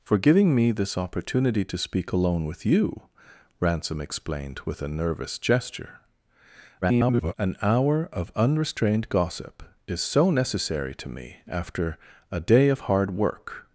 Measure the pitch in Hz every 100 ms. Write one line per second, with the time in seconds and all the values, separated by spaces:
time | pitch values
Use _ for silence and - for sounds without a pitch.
0 | - 104 139 180 196 127 117 104 98 -
1 | 90 95 - 127 131 107 92 90 - 95
2 | - 92 90 85 78 - - 180 143 -
3 | _ _ - - _ _ 87 82 - 76
4 | 73 - - 76 69 65 - 78 73 76
5 | 82 71 65 - - 120 - - - -
6 | _ _ _ _ _ - - _ 92 120
7 | 123 117 82 - 95 - 104 120 139 156
8 | 165 95 87 - 120 156 156 - 107 107
9 | 110 95 85 - - - - _ - 87
10 | - 139 185 139 127 98 - 78 67 67
11 | 69 62 60 - - 87 87 - 82 80
12 | - - _ 92 82 120 139 135 - 98
13 | 98 92 101 - - - _